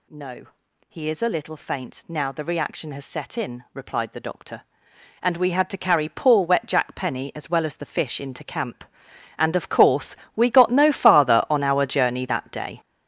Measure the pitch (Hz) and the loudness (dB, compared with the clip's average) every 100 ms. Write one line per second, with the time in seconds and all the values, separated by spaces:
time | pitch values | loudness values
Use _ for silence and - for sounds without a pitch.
0 | _ 151 139 120 117 _ _ _ _ 165 | _ -14 -12 -12 -16 _ _ _ _ -8
1 | 156 156 233 170 143 156 - 139 127 - | -6 -4 -2 -4 -6 -14 -8 -8 -8 -14
2 | - 165 139 135 147 170 151 - 156 143 | -8 -4 -4 -4 -4 -4 -4 -6 -10 -10
3 | - 160 131 - 165 123 - 139 - 127 | -8 -10 -8 -8 -6 -8 -12 -14 -6 -4
4 | 113 120 117 - - 113 _ _ _ _ | -4 -8 -10 -12 -14 -16 _ _ _ _
5 | - _ 170 165 180 175 180 - 185 165 | -20 _ -4 -2 -2 0 -2 -4 0 0
6 | 156 - 254 220 170 180 - 175 - - | 0 0 4 4 4 0 2 -2 -2 -6
7 | 185 131 139 156 - 165 156 - - - | -6 -4 -8 -10 -2 -2 -2 -6 -6 -4
8 | 135 - 139 127 - 165 123 - - _ | -4 -6 -8 -10 -8 -6 -6 -8 -20 _
9 | _ - - - 160 165 - - 175 135 | _ -20 -20 -2 0 0 -2 4 6 4
10 | - - - - 240 262 247 254 302 285 | -4 -12 -10 0 4 6 6 6 4 6
11 | 240 165 127 113 - 147 139 139 139 143 | 6 6 6 4 4 -2 0 0 0 0
12 | 123 127 127 120 - 113 107 113 _ _ | 0 -2 -4 -4 -4 -10 -10 -12 _ _